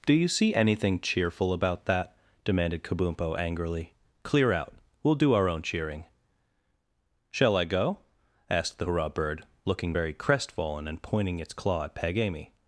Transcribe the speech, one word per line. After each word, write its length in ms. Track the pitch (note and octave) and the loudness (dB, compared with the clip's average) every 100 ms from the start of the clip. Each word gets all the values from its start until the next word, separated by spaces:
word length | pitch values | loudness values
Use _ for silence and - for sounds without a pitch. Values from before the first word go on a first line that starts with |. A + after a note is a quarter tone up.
Do 80 | - | 4
you 140 | D3+ F3 | 4 2
see 280 | - A3 | 2 2
anything 440 | A2+ A2 G#2+ G2+ F#2 | 4 4 4 2 0
cheerful 540 | - - F2 - F#2 | -2 -2 -2 0 -2
about 320 | F2+ F#2 F2 | 2 0 -2
that?" 300 | - F#2 F2+ _ _ _ | -2 -2 -2 _ _ _
demanded 400 | - F#2 E2+ E2 | 0 2 2 -2
Kabumpo 540 | - F2 F2+ D#2+ E2 E2 | -4 -2 -2 0 -4 -2
angrily. 560 | E2+ E2+ E2 E2 E2 _ _ _ | -4 -4 -4 -4 -6 _ _ _
"Clear 280 | - C#3+ B2+ | 0 2 4
out! 220 | F2 - - _ _ | 2 -4 -12 _ _
We'll 120 | D3 | 0
do 180 | D3 D3 | 4 4
our 160 | A2 F#2 | 6 4
own 120 | E2 | 0
cheering." 440 | - F2 D#2 D2+ - _ _ _ _ _ _ _ _ _ _ _ _ | -4 -4 -4 -8 -12 _ _ _ _ _ _ _ _ _ _ _ _
"Shall 260 | - B2 | 0 2
I 100 | G2 | 4
go?" 340 | E2+ F#2 B2+ G3+ _ _ _ _ _ | 2 0 0 -4 _ _ _ _ _
asked 300 | F2 - - | -2 -2 -6
the 80 | |
Hurrah 240 | F2 E2+ D#2 | -2 -2 -2
Bird, 360 | - D#2 D#2 - _ | -2 -4 -6 -12 _
looking 320 | - F#2 F2 | -4 -2 -2
very 220 | E2+ D#2+ | -2 -4
crestfallen 760 | D2+ - C#3 - - D#2+ D2 D2+ | -4 0 0 -2 -6 -4 -6 -8
and 140 | D#2+ | -10
pointing 380 | - G#2+ G2 E2+ | -4 -2 -2 -4
its 140 | D#2+ | -8
claw 300 | - G2+ E2+ | -4 -2 -2
at 100 | D2+ | -4
Peg 240 | - E2+ G2 | -4 -4 -2
Amy. 360 | G#2+ D#2 - _ | -2 -4 -12 _